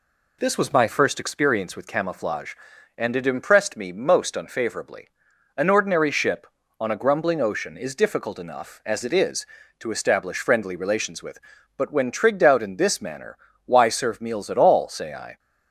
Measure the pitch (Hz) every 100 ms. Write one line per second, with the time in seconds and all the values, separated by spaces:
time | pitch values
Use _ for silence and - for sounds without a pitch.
0 | _ _ _ _ 254 - 143 135 110 -
1 | 139 - - - 143 110 90 - - 110
2 | 95 85 87 78 73 - - - _ -
3 | 117 127 131 127 - 202 196 110 92 90
4 | 139 165 - 95 82 135 117 90 76 -
5 | - _ _ _ _ - 165 202 202 170
6 | 151 - 117 90 _ _ _ _ 110 104
7 | 123 147 170 165 113 95 - 80 127 -
8 | 208 139 113 95 85 69 76 - - 107
9 | 117 180 139 67 - - _ _ 113 104
10 | - 101 90 82 - 117 95 87 92 110
11 | - 82 78 - - - _ - 135 143
12 | 127 - 226 196 165 127 104 92 196 -
13 | 90 73 58 - _ _ - 123 117 -
14 | 123 104 117 110 98 98 175 113 69 -
15 | 80 67 60 - _ _ _